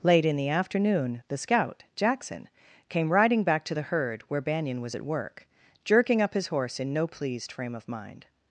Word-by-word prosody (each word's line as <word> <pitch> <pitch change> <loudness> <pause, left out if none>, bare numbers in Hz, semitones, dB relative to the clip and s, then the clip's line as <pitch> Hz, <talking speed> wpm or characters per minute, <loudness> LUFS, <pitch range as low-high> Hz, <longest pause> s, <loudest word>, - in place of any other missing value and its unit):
Late 170 -2 +7
in 155 -2 +3
the 140 0 -1
afternoon 180 - +1
the 140 - -5
scout, 235 - +1
Jackson, 220 +7 -1 0.4
came 165 -2 0
riding 220 +3 +6
back 160 -4 +2
to 160 - -4
the 150 - -3
herd 135 -8 -2
where 145 0 -2
Banion 145 -3 -3
was 120 0 -7
at - - -6
work, 150 +1 -6 0.4
jerking 235 +1 +5
up 205 -1 +1
his 195 -3 -1
horse 135 -6 -3
in 135 +1 -4
no 160 +2 +1
pleased 130 -7 -7
frame 120 -2 -7
of 115 -1 -13
mind. 110 -4 -11
155 Hz, 200 wpm, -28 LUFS, 130-190 Hz, 0.4 s, Late